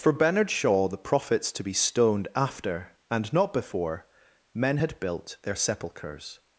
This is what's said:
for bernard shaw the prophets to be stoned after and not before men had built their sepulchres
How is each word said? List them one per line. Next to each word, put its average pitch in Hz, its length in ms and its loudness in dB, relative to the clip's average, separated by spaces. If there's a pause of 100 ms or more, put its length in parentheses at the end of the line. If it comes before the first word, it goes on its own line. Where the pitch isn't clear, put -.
for 156 100 6
bernard 170 380 4
shaw 98 380 2
the 92 100 -4
prophets - 540 0
to - 120 -8
be 98 100 -4
stoned 104 640 2
after 98 640 -4 (140)
and 110 200 -2
not 196 220 2
before 85 540 -4 (440)
men 131 260 0
had 151 260 -2
built 87 420 -6
their 101 120 -2
sepulchres - 840 -6 (200)